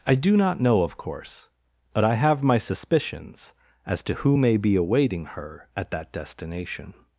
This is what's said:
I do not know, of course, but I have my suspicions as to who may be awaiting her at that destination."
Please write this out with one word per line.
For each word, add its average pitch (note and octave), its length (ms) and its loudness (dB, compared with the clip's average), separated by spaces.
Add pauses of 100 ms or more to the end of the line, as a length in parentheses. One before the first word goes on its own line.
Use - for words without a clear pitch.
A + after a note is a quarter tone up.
I C#3 100 6
do E3+ 200 4
not G3 240 2
know, A#2 240 4
of D#2+ 140 -4
course, - 520 -12 (440)
but G#2+ 100 2
I A2 120 2
have C#3 280 0
my B2+ 140 4
suspicions - 960 -4 (320)
as - 180 -4
to - 120 -4
who C#3 220 2
may B2 220 4
be G#2 180 2
awaiting F#2 500 0
her D2+ 500 -14
at G2 160 -6
that D#2+ 200 -8
destination." - 840 -10 (240)